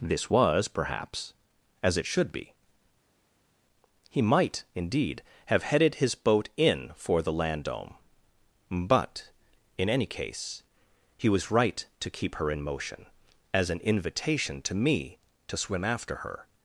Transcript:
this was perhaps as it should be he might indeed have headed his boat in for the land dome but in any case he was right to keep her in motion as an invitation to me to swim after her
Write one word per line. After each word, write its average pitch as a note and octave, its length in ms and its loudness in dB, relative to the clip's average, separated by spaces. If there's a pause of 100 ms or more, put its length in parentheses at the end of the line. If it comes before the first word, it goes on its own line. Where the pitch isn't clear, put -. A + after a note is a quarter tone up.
this E2 280 -2
was G2+ 380 6
perhaps - 640 -6 (500)
as F#2 120 4
it F2 120 0
should D#3+ 240 0
be - 240 -10 (1500)
he C#3 120 0
might C3 420 2 (100)
indeed F2+ 480 -2 (240)
have G2+ 180 2
headed D3+ 320 4
his B2 180 2
boat G#2+ 420 4
in F#2+ 400 2
for E2+ 260 2
the D#2+ 100 0
land D#2 340 -2
dome G#1+ 320 -6 (760)
but F#2 600 -4 (480)
in F#2+ 100 0
any A#2 180 0
case - 580 -10 (520)
he A2+ 140 0
was F#2+ 200 2
right A2+ 360 0 (140)
to - 100 -8
keep - 260 -6
her D2+ 160 -2
in D2 120 -4
motion - 440 -8 (480)
as F#2 160 2
an F2+ 100 -2
invitation G#2 840 -2
to - 120 -6
me G#2 440 0 (300)
to - 80 -6
swim F#2 280 -4
after A2+ 320 -4
her - 320 -12 (160)